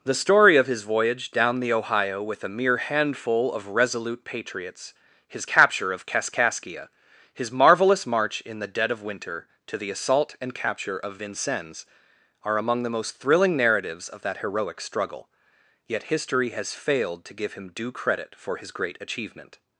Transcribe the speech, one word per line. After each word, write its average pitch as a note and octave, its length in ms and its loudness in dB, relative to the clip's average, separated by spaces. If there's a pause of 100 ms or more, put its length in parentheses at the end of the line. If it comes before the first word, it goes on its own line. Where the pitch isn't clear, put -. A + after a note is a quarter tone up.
The C3 120 0
story G3 420 8
of C3 80 8
his A#2+ 160 -2
voyage A2+ 480 0
down A#2+ 300 2
the B2 120 0
Ohio G#2 520 0
with G#2+ 200 -6
a G2+ 60 -6
mere B2 280 0
handful C3+ 760 0
of G2+ 140 -8
resolute A#2 560 0
patriots, - 720 -10 (320)
his - 180 -10
capture C3+ 480 4
of F#2 160 -6
Kaskaskia, G#2+ 840 -2 (460)
his A#2+ 160 -6
marvelous E3+ 560 6
march A2+ 360 -2
in G#2+ 180 -12
the G2+ 80 -6
dead A2+ 240 -2
of G#2+ 100 -6
winter F#2 460 -10 (180)
to A2 100 -8
the G2 140 -6
assault C#3 500 0
and B2+ 140 -8
capture G2+ 460 -6
of G2 160 -10
Vincennes, G2 720 -8 (580)
are G#2+ 140 0
among A#2+ 240 0
the A#2+ 80 -4
most A2+ 260 -4
thrilling E3+ 400 4
narratives G2+ 540 0
of G#2 100 -14
that F#2+ 180 -6
heroic G2+ 440 -4
struggle; E2 480 -6 (580)
yet A2 240 -4
history B2+ 380 0
has G#2+ 240 -6
failed G2+ 500 -2
to - 100 -16
give G#2 200 -6
him F#2+ 180 -12
due A#2+ 200 -8
credit - 440 -8
for F2+ 220 -8
his - 140 -16
great F2+ 280 -8
achievement. G2 600 -12 (200)